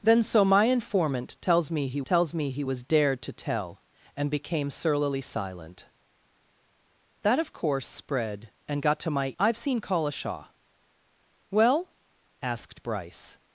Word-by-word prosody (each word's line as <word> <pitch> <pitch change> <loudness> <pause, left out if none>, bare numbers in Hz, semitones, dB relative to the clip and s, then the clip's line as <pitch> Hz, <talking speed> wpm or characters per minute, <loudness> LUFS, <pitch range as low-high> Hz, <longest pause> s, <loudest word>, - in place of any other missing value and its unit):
Then 225 +2 +7
so 215 -1 +5
my 195 +2 +6
informant 185 - 0
tells 170 -3 +3
me 150 -4 -1
he 140 +2 -3
tells 175 +1 +2
me 150 -4 -1
he 140 +2 -4
was 130 -2 -4
dared 145 -3 +3
to - - -6
tell, 95 -4 -5 0.3
and 145 0 -2
became 145 0 -2
surlily 145 -3 0
silent. 90 -7 -8 1.4
That, 220 +7 +4
of 325 -1 -2
course, 140 -5 -1
spread, 110 -5 -5 0.2
and 145 -1 -2
got 150 0 +3
to 165 - -1
my. 135 -2 -1
I've 220 +3 +3
seen 260 -3 0
Collishaw." 165 -8 -2 1.0
"Well?" 245 - +4 0.5
asked - - -6
Bryce. - - -7
150 Hz, 140 wpm, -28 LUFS, 135-195 Hz, 1.4 s, Then